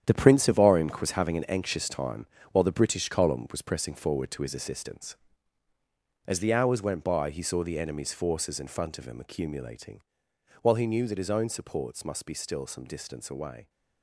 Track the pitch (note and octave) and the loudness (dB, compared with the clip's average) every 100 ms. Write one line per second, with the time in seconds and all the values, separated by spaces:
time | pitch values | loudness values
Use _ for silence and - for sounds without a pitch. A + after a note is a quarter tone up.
0 | - G#2+ C#3+ C3+ - G#2+ G#2 F2 D#2 - | 4 8 10 10 6 8 8 8 2 -2
1 | - - E2+ E2 - F#2+ - - - - | -4 0 0 -2 -2 -4 -4 -4 -4 -4
2 | C2 A1 A1+ _ - G2 F2+ E2 F2 F#2 | -6 -6 -14 _ 0 4 4 4 2 2
3 | - - E2+ B1 B1 - - D#2+ - D2+ | -2 4 4 4 -6 -10 -6 -4 -4 -4
4 | D#2+ C#2 C2 - C#2 C#2+ - - - - | -2 -2 -4 -6 -6 -6 -8 -8 -10 -14
5 | - - _ _ _ _ _ _ _ _ | -16 -18 _ _ _ _ _ _ _ _
6 | _ _ - F2+ G#2+ A#2 B2+ B2 G2+ F2 | _ _ -4 0 2 4 2 2 0 -2
7 | F2+ E2+ D2 D#2 E2 F2 F2 D#2+ D#2 D2 | 0 0 0 -4 -4 -2 -2 -4 -4 -6
8 | C#2+ - F2 D#2+ - C#2+ C2+ - E2 D#2+ | -8 -4 -2 -2 -4 -6 -8 -6 -6 -8
9 | B1 A#1 C2 - E2 C#2+ A#1+ A1+ - G1+ | -12 -14 -12 -6 -6 -6 -10 -14 -16 -18
10 | _ _ _ _ _ - A#2+ A2+ A#2 A2+ | _ _ _ _ _ 0 2 4 2 2
11 | A#2+ G2 F#2 G#2+ A2+ - - D#2+ B1 - | 0 -2 0 0 0 -6 -6 -6 -6 -8
12 | D#2 C#2+ - D2+ - D2+ C2+ - C2 D2 | -8 -8 -8 -10 -6 -6 -6 -12 -12 -12
13 | - B1+ - C#2 D2 A#1 - _ _ _ | -12 -12 -10 -10 -10 -12 -20 _ _ _